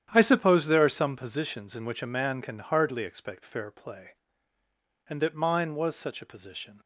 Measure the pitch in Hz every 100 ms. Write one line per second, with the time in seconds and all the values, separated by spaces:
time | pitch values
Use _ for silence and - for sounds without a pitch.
0 | _ 226 220 254 196 175 151 160 151 -
1 | 143 131 123 123 156 117 101 120 113 117
2 | 120 127 135 131 127 110 - 156 151 120
3 | 95 - - 92 - 123 104 - - 98
4 | 92 _ _ _ _ _ _ _ _ _
5 | _ 147 156 151 160 170 165 151 165 156
6 | 147 - - 104 98 87 - 104